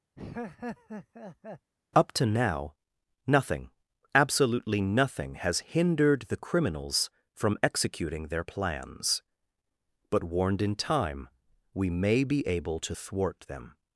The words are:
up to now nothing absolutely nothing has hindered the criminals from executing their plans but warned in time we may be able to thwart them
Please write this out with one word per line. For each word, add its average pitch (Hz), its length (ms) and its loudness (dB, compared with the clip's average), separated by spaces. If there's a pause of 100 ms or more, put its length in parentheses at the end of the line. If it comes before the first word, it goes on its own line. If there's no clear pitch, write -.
(2000)
up 160 180 6
to 139 120 2
now 101 480 0 (500)
nothing 87 460 2 (460)
absolutely 120 640 4
nothing 98 560 0
has 87 240 0
hindered 151 680 2
the 104 100 -2
criminals 76 720 -2 (260)
from 107 280 2
executing 78 680 -2
their 82 120 -2
plans - 800 -4 (880)
but 101 140 2
warned 92 380 2
in 104 120 2
time 98 540 -2 (460)
we 95 160 0
may 104 340 2
be 135 240 -2
able 82 320 -2
to - 160 -8
thwart 92 560 -4
them 62 300 -14 (180)